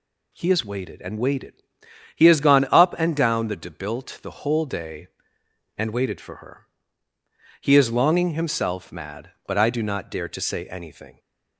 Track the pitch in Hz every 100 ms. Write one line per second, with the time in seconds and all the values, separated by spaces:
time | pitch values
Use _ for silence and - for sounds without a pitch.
0 | _ _ _ _ 170 180 101 101 90 76
1 | 92 107 127 139 - _ _ _ - -
2 | - _ 165 156 147 139 135 151 180 -
3 | 165 147 120 113 110 95 85 78 98 117
4 | - - 95 - 143 156 156 87 80 80
5 | 87 _ _ _ _ _ _ - 110 113
6 | 127 92 - - - - _ _ _ _
7 | _ _ _ _ _ _ - 143 117 117
8 | 143 175 180 156 165 - 92 90 - 87
9 | 76 73 80 _ - 98 117 117 107 101
10 | - 95 87 - - 92 - 92 82 -
11 | 65 62 _ _ _